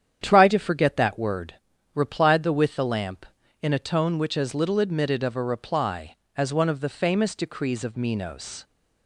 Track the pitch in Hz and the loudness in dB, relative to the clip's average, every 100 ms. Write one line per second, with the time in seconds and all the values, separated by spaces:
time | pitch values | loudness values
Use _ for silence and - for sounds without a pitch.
0 | _ _ - 202 190 202 - 156 147 - | _ _ 6 8 8 6 -2 2 2 2
1 | 110 107 110 95 82 - _ _ _ 147 | 0 0 -4 -4 -8 -16 _ _ _ -4
2 | 143 - 156 160 165 147 151 - 127 110 | -4 2 4 4 2 0 0 0 -2 -2
3 | 98 95 - _ _ _ 156 139 - 165 | -4 -8 -18 _ _ _ -2 -2 0 0
4 | 165 165 156 156 131 143 165 202 208 156 | 0 -2 -2 -2 -4 -2 -2 0 -2 -2
5 | 143 135 127 120 123 120 - 160 117 87 | -2 0 -2 -4 -4 -6 -2 -2 -2 -4
6 | 80 _ _ - 139 147 165 143 143 - | -12 _ _ -4 -2 0 -2 -2 -6 -2
7 | 175 190 214 - 160 - 139 120 120 120 | 0 0 -2 -4 -8 -4 -4 -2 -6 -4
8 | 120 107 90 69 - - - _ _ _ | -2 -2 -6 -10 -16 -16 -20 _ _ _